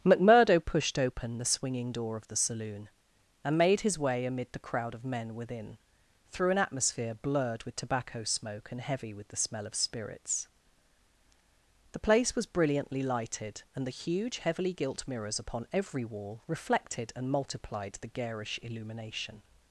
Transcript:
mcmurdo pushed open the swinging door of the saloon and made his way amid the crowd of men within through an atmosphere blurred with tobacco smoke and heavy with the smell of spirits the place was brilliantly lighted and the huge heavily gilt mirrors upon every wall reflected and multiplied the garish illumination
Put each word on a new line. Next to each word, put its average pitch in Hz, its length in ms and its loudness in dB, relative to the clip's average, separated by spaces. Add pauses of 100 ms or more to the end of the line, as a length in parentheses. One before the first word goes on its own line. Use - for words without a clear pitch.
mcmurdo 202 600 10
pushed - 340 0
open 123 400 0
the 120 80 -6
swinging 123 460 -2
door 113 260 -4
of 107 100 -10
the 107 80 -12
saloon 107 540 -2 (560)
and 143 100 2
made 180 260 6
his 180 180 0
way 127 260 0
amid 127 260 -2
the - 140 -10
crowd 120 300 -4
of 117 100 -14
men 117 300 -4
within 113 420 -10 (540)
through 180 180 2
an 190 80 4
atmosphere 127 560 0
blurred 127 500 -2
with - 140 -10
tobacco 123 480 -4
smoke 107 480 -6
and 127 80 -6
heavy 120 340 -4
with 104 140 -12
the - 80 -14
smell 107 300 -4
of 98 100 -10
spirits - 720 -2 (1400)
the - 80 -8
place 226 340 4
was 233 120 0
brilliantly 143 560 2
lighted 113 600 -4 (120)
and 131 120 -2
the 131 40 -4
huge 196 480 -4
heavily 185 340 0
gilt 135 340 -4
mirrors 110 320 -4
upon 117 340 -6
every 165 320 -2
wall 104 420 -8
reflected - 680 -2
and 127 160 -4
multiplied 117 720 -4
the 117 80 -10
garish 113 520 -6
illumination 110 800 -10 (300)